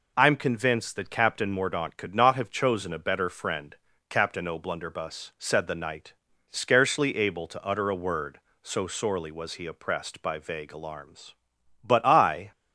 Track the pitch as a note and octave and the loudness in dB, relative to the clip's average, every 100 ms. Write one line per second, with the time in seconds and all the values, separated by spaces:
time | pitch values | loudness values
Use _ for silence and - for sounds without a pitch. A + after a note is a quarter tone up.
0 | _ - C#3 C#3+ C3+ A2+ B2+ A#2 - - | _ 4 4 4 0 2 2 2 -2 -10
1 | F#2+ - A2+ - G2+ F#2+ F#2+ F2 D#2 - | -8 2 2 2 -2 -2 -2 -2 -6 -8
2 | F#2 G#2 B2 C3 A#2 - C3+ A2 F#2+ D#2+ | -6 4 4 4 -6 0 0 0 -4 -6
3 | F2 F#2+ F2+ - G2 D#2 D2 - _ _ | -2 -2 -2 -4 -4 -4 -8 -20 _ _
4 | _ A#2 G#2 G2 F2 E2 F2+ E2+ E2 E2+ | _ 0 0 -2 -6 -6 -6 -8 -8 -8
5 | D#2+ - - _ - A2 F2+ E2+ E2 D#2+ | -10 -12 -16 _ 0 0 0 -6 -6 -8
6 | - _ _ _ _ - - B2+ C3+ - | -16 _ _ _ _ -10 4 4 6 2
7 | C#3+ - G#2 E2+ E2 F2 G2 G2+ G2+ F#2+ | -2 0 -2 -2 -10 -8 -4 -2 0 -2
8 | F2+ D#2+ D2 - _ _ - A2 F#2 - | -2 -2 -4 -12 _ _ -8 -6 -6 -4
9 | A2 F#2 D#2+ D#2+ E2 - E2 D#2+ - D2+ | -2 -2 -4 -10 -10 -8 -10 -10 -4 -4
10 | - - F2+ D#2 D2+ D#2+ D2+ - D#2+ D2+ | -6 -8 -6 -6 -8 -8 -10 -12 -12 -12
11 | D2 F2 - _ _ _ _ _ G#2+ A#2+ | -16 -20 -20 _ _ _ _ _ 2 4
12 | B2 D#3 F#2 D#2 G#2+ _ _ | 8 8 6 2 -10 _ _